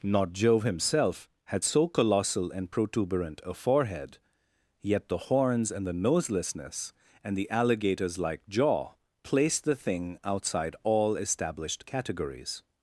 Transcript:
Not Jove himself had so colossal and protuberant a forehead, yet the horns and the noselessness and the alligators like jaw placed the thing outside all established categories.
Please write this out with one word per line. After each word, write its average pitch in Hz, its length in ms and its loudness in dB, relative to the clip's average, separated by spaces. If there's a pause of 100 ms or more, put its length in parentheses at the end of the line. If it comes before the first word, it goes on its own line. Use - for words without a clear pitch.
Not 98 300 2
Jove 110 300 4
himself 107 640 0 (160)
had 98 200 -2
so 160 260 2
colossal 101 640 2
and 92 200 -6
protuberant 92 760 -2
a 90 80 -6
forehead, 110 640 0 (640)
yet 101 260 0
the 90 100 -2
horns 123 540 2
and 95 140 -4
the 87 80 -2
noselessness 95 960 -2 (320)
and 101 140 -2
the 101 120 -4
alligators 104 680 2
like 80 300 -4
jaw 101 440 2 (300)
placed 143 420 0
the 147 120 2
thing 87 480 -4
outside 92 580 -2
all 107 340 2
established 80 720 -6
categories. 80 760 -6 (180)